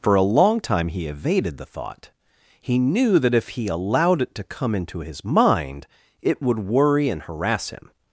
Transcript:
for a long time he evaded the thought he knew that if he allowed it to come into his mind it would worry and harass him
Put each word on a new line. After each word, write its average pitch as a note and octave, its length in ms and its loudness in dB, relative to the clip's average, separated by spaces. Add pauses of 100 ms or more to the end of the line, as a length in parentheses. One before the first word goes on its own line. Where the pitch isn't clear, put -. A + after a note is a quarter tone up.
for G2+ 140 4
a F#2+ 80 4
long E3+ 360 4
time E2+ 280 -2
he E2 180 -4
evaded E2 520 -2
the C2 80 -10
thought - 440 -12 (540)
he B2 140 0
knew F#3 400 4
that B2+ 160 4
if A#2 160 0
he A2+ 180 -6
allowed B2 540 0
it - 140 -4
to - 80 -8
come - 300 -4
into F2+ 280 -4
his D2+ 220 -10
mind G2+ 600 0 (380)
it - 180 -2
would B2 160 0
worry C#3+ 500 2
and E2 140 -4
harass E2+ 520 -4
him - 200 -18 (220)